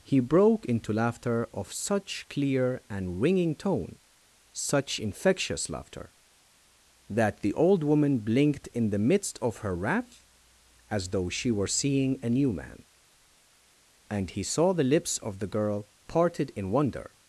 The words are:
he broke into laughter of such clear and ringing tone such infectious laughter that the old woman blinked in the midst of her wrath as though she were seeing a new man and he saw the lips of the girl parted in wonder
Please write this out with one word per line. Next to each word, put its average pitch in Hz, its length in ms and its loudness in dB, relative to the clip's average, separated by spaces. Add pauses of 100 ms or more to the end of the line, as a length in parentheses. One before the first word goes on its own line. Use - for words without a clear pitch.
he 139 160 2
broke 190 460 4
into 113 280 0
laughter 117 600 -2
of 101 200 -8
such - 560 -4
clear 131 600 0
and 92 320 -4
ringing 170 340 2
tone 156 420 -2 (560)
such - 460 -2
infectious 107 720 -2
laughter - 440 -12 (960)
that 104 300 0
the 101 140 0
old 170 320 4
woman 147 340 4
blinked 131 540 2
in 113 160 2
the 101 100 0
midst 147 420 2
of 117 180 -2
her 98 140 -4
wrath 131 520 -4 (640)
as 95 200 -2
though 92 180 0
she 120 240 -2
were 98 160 0
seeing 135 520 0
a 117 100 -4
new 131 220 2
man 67 300 -10 (1300)
and 98 220 -4
he 98 100 -4
saw 175 320 0
the 165 80 0
lips 143 360 2
of 101 200 -8
the 104 80 -4
girl 104 400 -2 (220)
parted 170 480 0
in 98 160 -4
wonder 120 420 -2 (160)